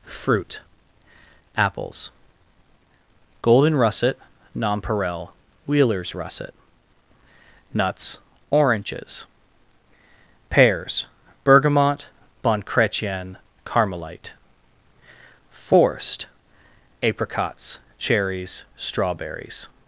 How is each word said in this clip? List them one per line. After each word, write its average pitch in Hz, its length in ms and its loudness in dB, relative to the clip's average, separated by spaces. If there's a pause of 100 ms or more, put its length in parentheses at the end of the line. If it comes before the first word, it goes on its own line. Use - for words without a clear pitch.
Fruit. - 540 -4 (960)
Apples: 92 540 -4 (1300)
Golden 139 340 6
russet, 120 420 2 (400)
nonpareil, 101 720 -4 (360)
Wheeler's 123 480 0
russet. 85 400 -8 (1160)
Nuts, - 460 0 (320)
oranges. 127 760 0 (1200)
Pears: 104 560 2 (380)
Bergamot, 143 600 4 (360)
Bon 107 200 2
Chrétien, 95 720 -2 (300)
Carmelite. 87 680 -2 (1200)
Forced: - 760 2 (760)
Apricots, - 760 -4 (200)
cherries, 95 680 -2 (120)
strawberries. - 920 -4 (200)